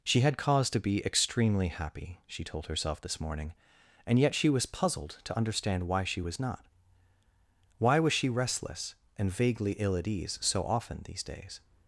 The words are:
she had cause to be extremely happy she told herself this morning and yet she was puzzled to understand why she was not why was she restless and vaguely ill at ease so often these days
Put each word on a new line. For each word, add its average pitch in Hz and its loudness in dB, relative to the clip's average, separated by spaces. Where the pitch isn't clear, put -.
she - 4
had 143 4
cause 139 2
to 117 0
be 101 0
extremely 101 2
happy 85 -6
she - -10
told 80 -6
herself 78 -4
this - -8
morning 78 -4
and 120 6
yet 139 4
she - 4
was 135 2
puzzled - -4
to - -2
understand 104 0
why 92 2
she 92 -4
was 85 -4
not 127 -4
why 131 4
was 160 4
she - 0
restless - -4
and 98 0
vaguely 113 2
ill 98 0
at 87 -2
ease 101 -4
so - 0
often 90 -2
these 82 -10
days - -12